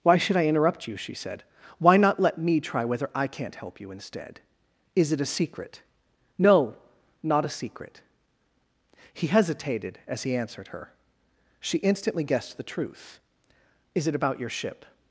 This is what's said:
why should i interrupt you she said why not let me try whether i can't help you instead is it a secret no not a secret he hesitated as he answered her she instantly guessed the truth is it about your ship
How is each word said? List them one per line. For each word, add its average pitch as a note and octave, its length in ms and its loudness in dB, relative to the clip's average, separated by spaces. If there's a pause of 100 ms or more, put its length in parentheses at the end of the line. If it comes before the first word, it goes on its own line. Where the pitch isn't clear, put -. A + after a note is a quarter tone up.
why F3 140 8
should F#3 200 0
i E3+ 80 4
interrupt D#3 420 2
you G#2+ 100 -10
she - 160 -12
said - 300 -10 (360)
why F3 180 8
not G3+ 220 4
let F3+ 180 2
me E3 220 0
try B2+ 260 -4
whether A#2+ 280 -2
i C3+ 140 -2
can't C3 280 -10
help - 240 -14
you G2 120 -12
instead - 480 -14 (560)
is D#3 160 4
it C#3+ 100 0
a D3 40 0
secret - 560 -6 (560)
no F3+ 380 6 (480)
not D#3 220 2
a D3 40 -6
secret - 520 -12 (1120)
he - 140 -4
hesitated D3+ 800 0
as B2+ 160 -8
he B2+ 120 -2
answered A2+ 340 -8
her - 220 -14 (680)
she - 200 -4
instantly G3 440 0
guessed C#3 340 -2
the A#2 60 -10
truth - 560 -10 (760)
is D#3 140 0
it D3+ 80 0
about C#3 240 0
your A#2+ 100 -6
ship - 360 -8 (240)